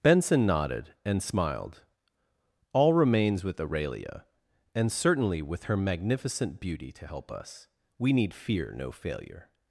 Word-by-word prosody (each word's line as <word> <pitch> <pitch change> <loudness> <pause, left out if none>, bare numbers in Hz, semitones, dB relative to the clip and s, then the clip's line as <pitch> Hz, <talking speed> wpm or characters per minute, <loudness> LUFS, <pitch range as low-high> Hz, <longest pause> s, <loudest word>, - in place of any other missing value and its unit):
Benson 160 - +6
nodded 75 -8 -1
and 100 -1 0
smiled: 90 - -3 0.9
"All 145 +5 +7
remains 110 - +4
with 95 -4 -5
Aurelia, 75 -1 -6 0.5
and 115 0 +1
certainly 110 - +2
with 85 +3 -8
her 105 - 0
magnificent 100 - -2
beauty 80 -8 -8
to - - -17
help - - -12
us, - - -13 0.3
we 125 +3 +3
need 115 -10 +2
fear - - -4
no 65 +1 -8
failure." - - -11
100 Hz, 135 wpm, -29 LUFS, 80-130 Hz, 0.9 s, All